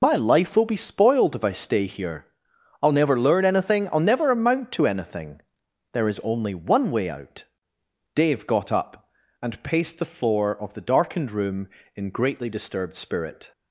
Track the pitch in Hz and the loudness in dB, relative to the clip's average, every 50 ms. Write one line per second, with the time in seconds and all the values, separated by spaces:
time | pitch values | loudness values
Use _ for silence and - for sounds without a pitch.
0 | 175 180 - 170 113 107 131 165 185 - - 220 226 214 226 - - - - - | 4 2 2 2 4 4 4 4 4 2 2 2 2 2 0 0 0 -2 4 6
1 | 202 240 285 269 214 156 131 117 - 101 95 - - - 120 104 98 92 - - | 6 6 6 4 2 2 0 -2 -2 -2 0 -2 -2 0 0 0 0 -2 -4 -6
2 | 92 85 80 76 - _ _ _ _ _ _ _ _ _ _ _ - 151 147 143 | -6 -6 -6 -8 -14 _ _ _ _ _ _ _ _ _ _ _ 2 2 4 4
3 | 151 143 135 120 120 139 170 185 190 190 190 190 185 - 214 208 202 - - 156 | 4 4 2 4 4 4 4 4 2 2 2 2 2 2 0 0 0 -2 -2 0
4 | 160 190 240 269 320 277 247 233 226 240 254 269 254 - - - 151 113 98 95 | 2 2 2 2 2 0 0 2 2 0 0 0 -4 -8 -2 0 0 0 0 -2
5 | 87 - - 87 78 76 71 - _ _ _ _ _ _ _ _ _ _ - 123 | -8 -8 -10 -10 -10 -10 -16 -20 _ _ _ _ _ _ _ _ _ _ -4 -2
6 | 110 107 104 - - 110 117 117 110 104 95 87 80 107 190 269 277 185 120 110 | 0 0 -2 -2 -4 -4 -4 -2 -4 -4 -6 -6 0 2 2 2 2 0 -2 -2
7 | 95 87 73 69 69 - _ - - _ _ _ _ _ _ _ _ _ _ _ | -2 -2 -6 -10 -14 -16 _ -18 -18 _ _ _ _ _ _ _ _ _ _ _
8 | _ _ _ 143 165 160 139 107 - - 117 104 95 - 110 95 - - - - | _ _ _ 0 2 2 0 -2 -2 -2 0 0 0 0 0 0 0 -2 -14 -20
9 | _ _ _ _ _ _ _ _ - 120 110 - - 139 165 165 170 165 - - | _ _ _ _ _ _ _ _ -8 -8 -8 -8 -6 -2 -2 0 0 -2 -4 -4
10 | 165 - - - 127 113 107 104 104 104 104 - 107 101 - 107 87 - 127 143 | -8 -8 -6 -4 -2 0 0 0 0 -2 -4 -6 -10 -12 -12 -12 -4 2 2 2
11 | 175 - - 180 151 117 104 104 101 98 95 98 95 - _ - _ _ _ 104 | 2 0 -4 -6 -6 -4 -2 -2 -2 -2 -4 -6 -8 -10 _ -20 _ _ _ -10
12 | 98 98 95 - 120 135 135 - 123 117 104 104 - - - 98 92 85 - - | -8 -6 -2 -2 -2 -2 -2 -4 -8 -6 -4 -4 -4 -4 -4 -6 -6 -6 -6 -8
13 | - _ 101 87 82 78 - - - - _ _ _ _ | -6 _ -6 -6 -6 -8 -10 -14 -20 -20 _ _ _ _